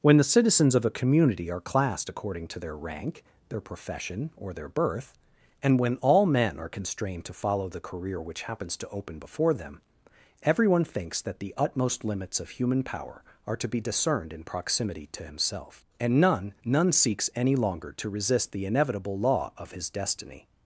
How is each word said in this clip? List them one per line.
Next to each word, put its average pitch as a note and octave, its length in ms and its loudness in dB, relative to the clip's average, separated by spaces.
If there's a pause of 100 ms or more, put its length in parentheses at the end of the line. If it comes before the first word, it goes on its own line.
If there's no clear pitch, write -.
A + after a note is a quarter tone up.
When D3+ 160 10
the D3 60 8
citizens F#3+ 500 6
of A#2+ 100 4
a A2+ 140 0
community B2+ 540 4
are F2 100 -4
classed C3+ 480 0
according F2 400 -6
to - 100 -10
their E2 160 -6
rank, D#2 480 -8 (260)
their G2+ 120 -4
profession, F#2 720 -8
or G2+ 160 -8
their D2+ 180 -10
birth, A#2+ 440 -2 (480)
and C3+ 180 4
when B2 180 2
all E3+ 280 6
men A#2+ 320 2
are D#2+ 120 -8
constrained F#2+ 560 -6
to - 80 -10
follow G2+ 360 -2
the E2+ 160 -10
career F#2 340 -6
which D#2+ 240 -8
happens G2+ 340 -6
to - 120 -10
open F#2 300 -8
before D#3 340 0
them, D2+ 280 -8 (600)
everyone F3 440 4
thinks - 360 -6
that - 180 -8
the G2+ 160 -8
utmost B2+ 480 0
limits G2 360 -4
of E2+ 100 -8
human B2+ 320 0
power C#2 420 -8 (220)
are A2 120 -2
to - 100 -4
be A#2 120 -2
discerned G#2+ 540 -2
in D#2 100 -10
proximity F2 680 -4
to - 120 -12
himself, D2+ 600 -8 (140)
and A#2+ 200 4
none A2 360 2 (100)
none D#3 260 2
seeks - 440 0
any B2+ 200 2
longer F2+ 360 -2
to - 180 -8
resist G#2 440 -2
the G2 120 -4
inevitable G2+ 540 -2
law G#2 360 0
of - 180 -12
his F2+ 180 -8
destiny. - 560 -8 (180)